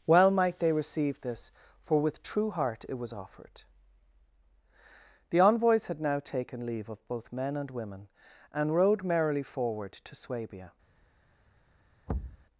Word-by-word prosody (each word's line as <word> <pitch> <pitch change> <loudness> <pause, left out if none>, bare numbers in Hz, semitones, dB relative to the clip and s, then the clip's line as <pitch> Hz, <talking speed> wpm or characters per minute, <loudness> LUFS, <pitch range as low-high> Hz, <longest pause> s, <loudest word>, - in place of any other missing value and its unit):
Well 180 +4 +9
might 185 -2 +2
they 165 -2 +3
receive 150 -2 0
this, 120 -3 -5 0.3
for 155 -1 +2
with 155 0 -2
true 215 +1 0
heart 120 - -3
it 130 - -5
was 120 -1 -6
offered. 95 -5 -14 1.7
The 175 - +4
envoys 225 +2 +6
had 160 -3 -5
now 145 -2 0
taken 125 -3 -5
leave 115 -2 -5
of 110 0 -12
both 120 -1 -7
men 135 +3 -3
and 140 -2 -5
women, 105 -5 -9 0.4
and 150 +1 0
rode 190 +3 +5
merrily 160 -5 +1
forward 115 -7 -4
to - - -12
Swabia. 105 -7 -8
145 Hz, 140 wpm, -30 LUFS, 120-170 Hz, 1.7 s, Well